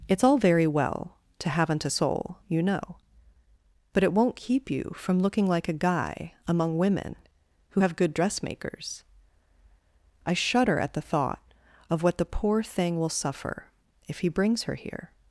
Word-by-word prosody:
It's 190 +3 +2
all 270 +3 +8
very 170 - +5
well 150 +3 -1 0.2
to 175 - -2
haven't 160 -2 +1
a - - 0
soul, 180 +5 -1
you 165 -3 0
know; 185 -2 -2 1.0
but 195 - +4
it 190 - +4
won't 230 +4 +4
keep 260 +2 -2
you - - -4
from 185 -1 0
looking 200 +2 +2
like 175 -1 0
a - - +1
guy 170 0 -2
among 165 -1 +1
women 185 0 +1 0.6
who 195 - +2
have 190 -4 +3
good 175 -5 +1
dressmakers. 175 +6 -3 1.2
I 170 - 0
shudder 245 +8 +3
at - - -2
the - - -3
thought - - -2 0.5
of 165 0 0
what 175 0 +3
the 175 - +2
poor 215 +3 0
thing 180 -8 -2
will 165 0 0
suffer 140 -3 -4 0.4
if 150 - -8
he 180 - +2
brings 210 +8 +1
her - - -4
here." - - -12
180 Hz, 170 wpm, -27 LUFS, 165-195 Hz, 1.2 s, all